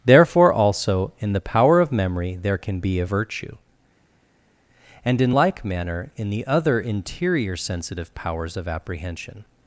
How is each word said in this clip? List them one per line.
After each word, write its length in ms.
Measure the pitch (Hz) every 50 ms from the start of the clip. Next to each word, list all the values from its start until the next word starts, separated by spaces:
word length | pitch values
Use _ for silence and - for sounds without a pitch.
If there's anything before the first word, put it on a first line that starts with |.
| _
Therefore 480 | 123 127 151 170 - - 175 175 170
also 600 | - 110 107 104 101 - - - 95 92 95 - _ _
in 140 | 110 101 101
the 80 | 98
power 380 | _ - - 113 120 143 170 175
of 120 | 175 147
memory 480 | 135 107 95 92 90 90 87 90 92 90
there 160 | 87 101 98
can 220 | 92 - - 95 92
be 200 | 85 95 92 90
a 60 |
virtue: 540 | 90 90 101 98 110 - - - - - - - _ _ _ _ _ _ _ _ _ _ _ _ _ _ _ _ _ _ _ _ _ _ _ _ _ - - - _
and 160 | 120 127 120
in 120 | 131 127
like 320 | 127 139 160 190 190 - -
manner, 480 | 101 90 87 87 87 85 87 - - _
in 160 | - 107 101
the 160 | 101 110 -
other 320 | 131 139 165 160 160 123 113
interior 760 | - 120 104 101 87 - - - 175 180 180 151 110 95 92
sensitive 600 | 85 - - 95 85 80 - - 87 82 - _
powers 420 | - - 85 82 82 82 85 -
of 100 | 95 82
apprehension. 800 | 87 82 80 _ - 90 80 87 90 85 - - - - 104 104 _ _ _ _